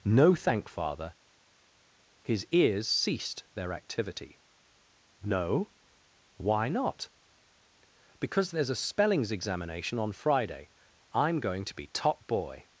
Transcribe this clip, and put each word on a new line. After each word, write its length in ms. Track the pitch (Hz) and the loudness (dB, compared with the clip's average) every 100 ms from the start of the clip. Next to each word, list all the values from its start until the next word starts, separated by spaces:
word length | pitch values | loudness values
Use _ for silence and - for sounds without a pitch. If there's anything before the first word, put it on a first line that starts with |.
"No 320 | 98 113 165 | 6 8 8
thank... 320 | 170 - 113 - | 6 2 0 -2
Father." 480 | - 80 69 80 - _ _ _ _ _ _ _ _ _ _ | -6 -4 -4 -10 -12 _ _ _ _ _ _ _ _ _ _
His 260 | - 107 - | -4 -4 2
ears 360 | 170 139 101 113 | 4 4 4 -2
ceased 560 | - 214 143 - - - | -2 0 -2 -6 -12 -12
their 180 | - 90 | -8 -6
activity. 640 | 87 - - 95 - 73 - _ _ _ _ _ _ _ _ | -8 -6 -4 -4 -6 -14 -18 _ _ _ _ _ _ _ _
"No? 460 | 95 95 87 127 208 _ _ _ _ _ _ - | -2 0 2 0 -2 _ _ _ _ _ _ -4
Why 320 | 92 107 117 | 0 2 0
not?" 400 | 202 269 - - _ _ _ _ _ _ _ _ _ _ _ | 0 -2 -4 -14 _ _ _ _ _ _ _ _ _ _ _
"Because 320 | 135 196 185 | -2 -2 0
there's 180 | 165 127 | -2 -2
a 60 | |
spellings 560 | 131 - - 208 180 107 | -2 -2 2 2 2 0
examination 680 | 104 101 90 85 85 - 120 | -2 -4 -4 -4 -6 -6 -4
on 120 | 107 | -4
Friday, 580 | 104 151 135 104 71 71 _ _ _ _ | -2 0 2 0 -8 -14 _ _ _ _
I'm 260 | 113 151 165 | 0 0 0
going 260 | 110 92 | -2 -4
to 100 | 95 | -6
be 120 | - 71 | -10 -10
top 380 | - 151 - - | -2 -2 -2 -4
boy." 380 | 110 78 67 - _ | -4 -4 -12 -18 _